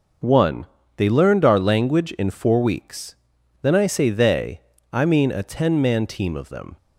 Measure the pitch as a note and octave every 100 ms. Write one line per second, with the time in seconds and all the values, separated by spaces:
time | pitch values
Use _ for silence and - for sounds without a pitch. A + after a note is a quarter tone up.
0 | _ _ A#2 C3 F2 B1 - _ _ -
1 | G#2 B2 F#3+ G3+ C#3+ G2+ F#2+ A2 B2 D#3+
2 | E3+ - G2 - A#2 A#2 A#2+ E2+ _ -
3 | - _ _ _ _ _ C3+ F3+ G3 -
4 | C3 G#2 A#2 D2+ A#1 - _ _ _ A#2
5 | D#3+ D#3 C#3 - G2+ - D#3+ D#3+ C3 A2+
6 | A2 - F#2 D2 C2 B1 G1+ - _